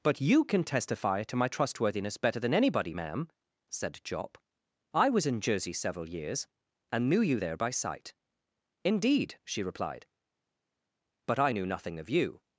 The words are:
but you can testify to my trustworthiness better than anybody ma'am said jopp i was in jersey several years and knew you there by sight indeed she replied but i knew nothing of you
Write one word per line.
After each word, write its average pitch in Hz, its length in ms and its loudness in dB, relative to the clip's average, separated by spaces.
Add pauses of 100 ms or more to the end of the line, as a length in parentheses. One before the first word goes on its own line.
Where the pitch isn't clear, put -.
but 147 160 2
you 226 240 6
can 190 200 2
testify 107 600 0
to - 120 -8
my 123 120 2
trustworthiness 104 680 0
better 117 220 2
than 120 140 0
anybody 151 400 2
ma'am 85 380 -6 (400)
said - 360 -8
jopp - 320 -6 (580)
i 208 140 6
was 208 180 2
in 120 140 0
jersey 95 320 0
several 85 360 -4
years 85 380 -6 (440)
and 120 180 2
knew 190 120 4
you 139 200 2
there 82 180 -2
by 117 140 -2
sight - 420 -6 (720)
indeed 208 580 2
she - 200 -4
replied 85 440 -6 (1200)
but 120 120 0
i 139 140 2
knew 101 160 -2
nothing 87 320 -4
of 80 120 -10
you 139 320 0 (160)